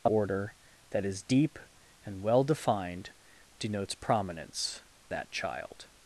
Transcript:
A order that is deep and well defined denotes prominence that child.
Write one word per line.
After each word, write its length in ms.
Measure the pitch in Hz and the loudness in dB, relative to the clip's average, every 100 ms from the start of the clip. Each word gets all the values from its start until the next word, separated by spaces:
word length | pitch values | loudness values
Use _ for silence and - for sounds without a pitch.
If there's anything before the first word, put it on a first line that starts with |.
A 80 | 117 | 4
order 480 | 110 98 98 101 - - - - | 2 2 -2 -4 -10 -20 -20 -4
that 120 | 107 | -2
is 200 | 98 95 | -2 -4
deep 340 | - 131 156 - - - - - | 2 4 4 0 -20 -20 -20 -16
and 160 | - 98 | -12 -4
well 240 | 104 123 | 4 4
defined 680 | 139 156 - 104 90 90 98 - - - - - | 4 2 2 0 -2 -6 -10 -18 -20 -20 -20 -8
denotes 360 | 113 104 98 | -4 -2 -4
prominence 880 | - - 113 95 82 73 - - - - - - | -6 2 2 2 -8 -10 -6 -6 -8 -16 -20 -8
that 240 | - - | -8 -6
child. 540 | - 90 64 - - - - | -6 -4 -6 -10 -14 -20 -20